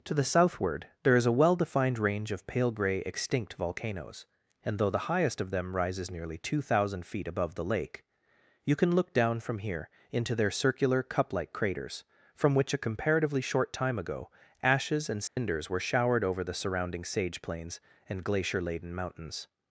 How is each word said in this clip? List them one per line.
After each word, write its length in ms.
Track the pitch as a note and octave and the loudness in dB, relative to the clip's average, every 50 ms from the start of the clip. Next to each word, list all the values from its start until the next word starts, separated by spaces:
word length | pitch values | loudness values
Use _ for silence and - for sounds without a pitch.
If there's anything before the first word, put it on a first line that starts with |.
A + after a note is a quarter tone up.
| _ | _
To 100 | - D#3+ | 0 0
the 80 | D3 C3 | 0 0
southward 640 | - - E3+ F3 F3 - - G#2 F2 D2 D2+ - - _ _ _ | 4 6 6 6 6 4 0 -2 -2 -2 -4 -8 -14 _ _ _
there 120 | C#3 B2 | 6 6
is 120 | B2 A#2 | 8 6
a 40 | B2 | 4
well 240 | A#2 B2+ D3+ E3+ F3+ | 6 6 6 6 6
defined 440 | F3 E3+ - - C#3 C3 C3 B2 A2+ | 4 0 0 2 2 2 2 2 2
range 320 | G#2+ G2+ G2+ G#2 G#2+ G#2+ | 2 2 2 0 -4 -4
of 160 | G#2 F#2 _ | -6 -6 _
pale 240 | - - B2 B2 B2 | -4 0 0 0 0
gray 300 | A2+ G#2+ G2+ F#2+ F#2+ F#2+ | 0 0 0 0 0 0
extinct 520 | - F#2 - - - - - B2+ G#2 - - | -2 -4 -6 -6 -4 -2 -2 -2 -2 -6 -6
volcanoes, 720 | - F#2 E2+ F#2 - - A2 G2+ F2+ C#2 G#1 - - - _ _ _ _ _ _ _ _ | -4 -4 -4 -4 -6 -6 -6 -6 -6 -8 -10 -14 -16 -18 _ _ _ _ _ _ _ _
and 140 | - G#2+ G2+ | -4 0 2
though 100 | A2 G2 | 2 2
the 160 | F#2 G2+ - | 2 0 0
highest 340 | - E3 F#3 F3 B2 - - | 0 0 2 2 0 0 -2
of 120 | G2+ F#2 | -4 -2
them 240 | G2 F#2 F2+ F#2 F#2 | -2 -2 -2 -2 -2
rises 340 | F#2 F2+ F#2 F#2 F#2 F2+ E2+ | 0 0 0 -2 -4 -6 -6
nearly 300 | F2 E2 E2 E2 E2 E2 | -6 -8 -6 -8 -8 -8
two 240 | - - D3 D3+ C3+ | -6 -4 -4 -4 0
thousand 420 | - B2 G#2 G#2 G2+ G2 F2+ F2 | 2 2 2 2 2 -2 -6 -8
feet 220 | - - G#2 E2 | -6 -6 -6 -6
above 260 | - F2+ G2 F2+ E2 - | -4 -2 -2 -2 -2 -2
the 120 | - E2 | -4 -2
lake, 380 | F#2 A2 F#2+ C#2+ - - - _ _ _ _ _ _ _ _ _ _ _ _ _ | -2 -2 -2 -2 -6 -10 -20 _ _ _ _ _ _ _ _ _ _ _ _ _
you 120 | C#3 D3 | 0 2
can 200 | - F#3 F3 F3 | 4 4 4 4
look 180 | F3+ F3+ _ _ | 2 2 _ _
down 260 | B2 A#2 A#2 A#2 A#2 | 2 2 2 0 -2
from 200 | - - A#2 G2+ | -4 -6 -6 -4
here 300 | G2 G#2+ F2 D#2 - - _ _ _ _ | -4 -4 -4 -6 -6 -10 _ _ _ _
into 260 | - B2 A#2 - A#2+ | -2 -2 0 0 2
their 140 | A2 G#2+ G2+ | 2 2 2
circular, 540 | - - - C3+ C3 - C#3+ B2+ B2+ C3 B2+ | 2 2 2 2 2 4 2 2 2 0 0
cup 300 | _ - - C3 _ - | _ 0 -2 0 _ -2
like 200 | F2+ D#2 _ - | -4 -4 _ -4
craters, 500 | - A#2 G2 F2+ C#2 C2 C2+ - - - _ _ _ _ _ _ | -2 -2 -2 -2 -4 -6 -8 -10 -14 -14 _ _ _ _ _ _
from 220 | - - C#3+ C#3 | 2 2 4 4
which 180 | C3+ C3+ - - | 4 2 2 -2
a 100 | - - | -2 -2
comparatively 580 | A#2 A2 - - D#3 D#3 D#3+ D3+ D3 D3 C3+ | -4 -4 -2 0 0 2 2 2 0 0 -2
short 300 | - - - C3 C3 - | -2 0 0 0 0 0
time 280 | - - C3 C3 B2 G#2 | -2 -4 -2 -2 -2 -2
ago 320 | E2+ D#2+ D2+ C2 - - _ - - _ _ _ - | -4 -4 -6 -8 -8 -12 _ -20 -20 _ _ _ 2
ashes 440 | C3 C3+ C3+ - - D#3 D3+ D3+ | 2 4 2 2 -2 -2 -2 -2
and 160 | - A2+ G#2 - | -4 -4 -4 -6
cinders 460 | - _ C3 A#2+ F#2+ E2 D#2 D#2 - | -6 _ -4 -2 0 -2 -2 -2 -2
were 100 | F#2 F2+ | -4 -4
showered 440 | - - - B2 A#2+ B2 B2 A#2 G#2 | -2 0 0 2 2 2 2 2 2
over 200 | F#2+ F2+ F#2 F2+ | 0 0 -2 -4
the 100 | F2 F2 | -4 -4
surrounding 520 | - - G2+ F#2 F2+ F2+ F2+ F2 F2 F2 | -4 -4 -2 -2 -2 -2 -2 -4 -6 -8
sage 380 | - - A2 F#2+ F2 - - - | -4 -2 -2 -2 -2 -4 -8 -8
plains 360 | - E2+ E2 E2 E2+ - - _ _ _ _ _ - | -8 -8 -6 -8 -12 -12 -14 _ _ _ _ _ -8
and 140 | G#2+ F#2 F2 | -8 -6 -2
glacier 380 | - G2+ G2 F#2 - - G2 | 0 0 0 0 0 -2 -2
laden 340 | F2 E2+ E2+ E2 F2 F2 E2+ | -2 -2 -4 -4 -6 -8 -6
mountains. 540 | F2+ F2+ F2 - - E2 D2 - - - _ _ _ _ _ | -6 -6 -8 -8 -10 -12 -10 -10 -12 -14 _ _ _ _ _